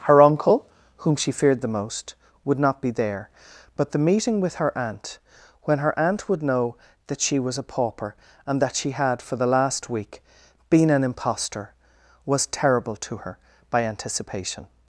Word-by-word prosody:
Her 145 -1 +9
uncle, 145 0 +7 0.3
whom 155 -2 +1
she 140 0 0
feared 135 -2 +3
the 125 - -3
most, 110 0 -6 0.3
would 140 0 +1
not 135 -1 +1
be 130 - -1
there; 105 -4 -4 0.5
but 145 0 -1
the 155 - 0
meeting 210 - +2
with 180 -3 -2
her 150 -4 -1
aunt, 110 -5 -7 0.4
when 150 - +2
her 150 +2 0
aunt 175 +6 0
would 190 -5 0
know 125 -4 0 0.3
that 140 -1 -7
she 145 - +3
was 130 0 -2
a - - -6
pauper 110 -4 -4 0.3
and 140 -1 0
that 130 -3 +1
she 145 - -1
had 135 -2 -1
for - - -7
the 125 0 0
last 130 0 +1
week 105 -3 -7 0.5
been 160 -1 +7
an 140 -2 +4
impostor, 125 -2 -4 0.5
was 140 -1 +2
terrible 120 -6 +1
to - - -9
her - - -12 0.3
by 120 -1 +2
anticipation. 110 -2 -6
135 Hz, 175 wpm, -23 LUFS, 120-145 Hz, 0.5 s, Her